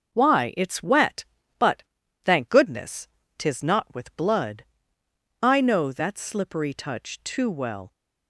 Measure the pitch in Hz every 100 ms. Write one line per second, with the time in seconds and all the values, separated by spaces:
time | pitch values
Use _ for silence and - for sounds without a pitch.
0 | _ 214 285 214 120 - 139 - 170 285
1 | - - - _ _ _ 214 - _ _
2 | _ _ - 170 120 254 240 110 - -
3 | - _ _ - 160 131 147 208 - 123
4 | - - 170 220 117 107 _ _ _ _
5 | _ _ _ _ 240 277 254 202 139 131
6 | 170 - - 214 190 160 147 135 147 117
7 | - - - - 247 151 123 101 95 _
8 | _ _